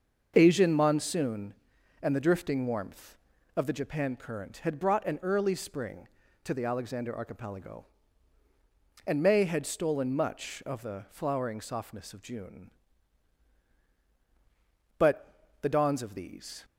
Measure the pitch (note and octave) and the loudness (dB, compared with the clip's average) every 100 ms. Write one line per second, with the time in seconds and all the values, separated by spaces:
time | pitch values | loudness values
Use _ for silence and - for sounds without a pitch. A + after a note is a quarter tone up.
0 | _ _ _ F#3 E3+ F3 F3 D3+ D3+ D3+ | _ _ _ 8 8 8 4 6 4 2
1 | - F#3 C3+ G#2+ G2+ - _ _ _ _ | 0 -2 -2 -4 -8 -14 _ _ _ _
2 | D#3 C#3 C#3+ F3 - C#3 B2 A2+ G#2+ - | 0 2 4 2 2 -2 0 -2 -4 -14
3 | - - _ _ _ - C#3 C#3 C3+ D3+ | -20 -20 _ _ _ -4 -2 -4 -4 -2
4 | C#3 B2 - A2 F#2 - E3 D3 F#3+ G#3 | -4 -4 -8 -8 -10 -6 -4 0 0 2
5 | - D3+ F3+ G3+ G3+ F#3 - D3 G#2+ F#2+ | 0 -4 0 0 0 -2 -6 -8 -8 -10
6 | - _ _ _ - C3 A#2+ B2 A#2+ B2 | -18 _ _ _ -6 -2 -2 -2 -4 -6
7 | A#2+ A2+ A#2 A2+ A2 F#2+ - - - _ | -4 -6 -8 -10 -10 -10 -12 -16 -18 _
8 | _ _ _ _ _ _ _ _ _ - | _ _ _ _ _ _ _ _ _ -12
9 | - D3 F3+ G#3 F#3 E3 C#3 - E3 D3 | -4 2 4 4 4 0 -4 -4 -2 0
10 | B2+ C3+ C#3+ - - - - B2+ A#2 G2 | 0 0 -2 -4 -12 -10 -8 -8 -6 -8
11 | G2+ - D3 C#3 B2+ G#2+ - A#2+ - G#2 | -12 -6 -2 -2 -2 -6 -6 -8 -8 -14
12 | - G2 - A#2+ F2+ E2 F#2 _ _ _ | -14 -16 -10 -10 -10 -16 -20 _ _ _
13 | _ _ _ _ _ _ _ _ _ _ | _ _ _ _ _ _ _ _ _ _
14 | _ _ _ _ _ _ _ _ _ _ | _ _ _ _ _ _ _ _ _ _
15 | D#3 - - _ _ _ C#3+ D3+ D3 C#3 | 4 4 -8 _ _ _ 0 2 2 0
16 | A2+ F#2+ E2+ - - - - | -4 -10 -12 -14 -14 -16 -18